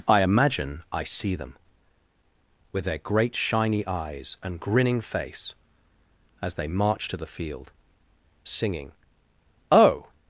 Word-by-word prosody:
I 105 -2 +7
imagine 95 - +2
I - - -3
see 95 -2 +4
them, 65 -6 -12 1.2
with - - -4
their - - -2
great 110 +3 0
shiny 110 -2 +1
eyes 80 -6 -6
and 90 -3 -7
grinning 125 +5 +2
face, 110 - -2 0.9
as - - -5
they 75 - -5
march 105 +6 -1
to 95 - -6
the 80 - -9
field, 80 0 -10 0.7
singing 80 -11 -1 0.8
Oh! - - +7
95 Hz, 120 wpm, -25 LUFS, 80-110 Hz, 1.2 s, I